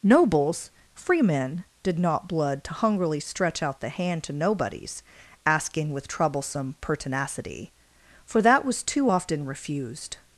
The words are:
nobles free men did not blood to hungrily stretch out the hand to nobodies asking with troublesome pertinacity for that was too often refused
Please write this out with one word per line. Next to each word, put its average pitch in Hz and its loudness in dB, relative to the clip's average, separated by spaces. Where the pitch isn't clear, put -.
nobles 185 6
free 349 2
men 151 0
did 180 0
not 175 0
blood 147 -2
to - -10
hungrily 180 0
stretch - -2
out 143 -4
the 113 -6
hand 175 -4
to - -8
nobodies 147 -2
asking 156 0
with 139 -8
troublesome 139 -4
pertinacity - -6
for 226 4
that 240 6
was 262 -4
too 277 0
often 170 0
refused 135 -8